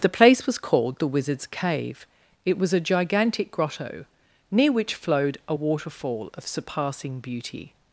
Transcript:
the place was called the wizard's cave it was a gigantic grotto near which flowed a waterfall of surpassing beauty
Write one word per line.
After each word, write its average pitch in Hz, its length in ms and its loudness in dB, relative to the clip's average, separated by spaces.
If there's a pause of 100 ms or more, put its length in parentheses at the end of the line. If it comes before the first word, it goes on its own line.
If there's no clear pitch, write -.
the - 80 4
place 247 380 6
was 247 100 -2
called 127 400 0
the 160 100 0
wizard's 135 380 -2
cave 131 600 -6 (360)
it 185 140 0
was 185 160 2
a 185 60 4
gigantic 190 720 0
grotto 147 540 -4 (440)
near 269 220 4
which 226 240 -2
flowed 143 420 0 (100)
a 160 60 -2
waterfall 147 840 -4
of - 120 -14
surpassing 139 720 -6
beauty 120 560 -10 (180)